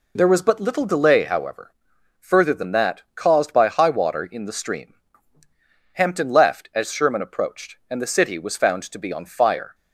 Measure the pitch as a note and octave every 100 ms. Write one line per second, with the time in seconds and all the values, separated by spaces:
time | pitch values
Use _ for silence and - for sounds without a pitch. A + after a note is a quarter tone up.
0 | _ - F3+ F#3 G3+ G#3+ G#3 C#4 A#3 D#3+
1 | D3+ C3 D#2 F2 C#2 - - _ _ _
2 | _ _ _ F#3 D#3 C3+ F#2 G#2+ G#2 -
3 | _ - F3 D#3 D3 B2 A2 - E3 A#2+
4 | E2+ D2+ F2+ A#2+ G#2 - - E2+ - _
5 | _ _ _ _ _ _ _ _ _ -
6 | F3+ F3+ C#3 C3+ A2+ - - A2+ A2 -
7 | D3 A2+ F#2 - F#2+ - - - _ B2+
8 | B2 - D#3 E2+ F#2+ - G#2+ F#2+ - G2+
9 | F#2 D#2+ F2 - A#2 D#2+ - _ _